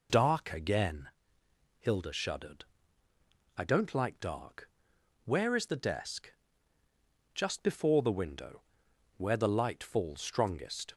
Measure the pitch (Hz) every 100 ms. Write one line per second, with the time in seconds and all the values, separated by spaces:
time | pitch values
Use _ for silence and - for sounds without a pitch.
0 | _ 117 135 160 - 80 78 104 95 76
1 | 71 _ _ _ _ _ _ _ - 101
2 | 85 - - 71 76 - - _ _ _
3 | _ _ _ _ _ - 135 139 220 139
4 | 123 - 90 73 69 - - _ _ _
5 | _ _ - 156 226 240 - 143 107 78
6 | - - - _ _ _ _ _ _ _
7 | _ _ _ - 190 - 170 - 156 151
8 | 120 95 85 69 62 - _ _ _ _
9 | _ _ 95 110 110 107 120 87 - 113
10 | 85 73 - - 110 82 64 - -